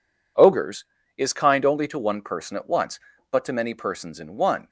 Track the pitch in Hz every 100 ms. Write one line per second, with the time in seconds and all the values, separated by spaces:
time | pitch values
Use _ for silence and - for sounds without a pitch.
0 | _ _ _ - 190 131 76 104 - _
1 | _ - 135 - 147 139 139 147 147 151
2 | 104 104 - 87 - 98 - 160 87 -
3 | - _ _ 131 - 123 117 110 104 90
4 | 85 80 78 107 185 110 -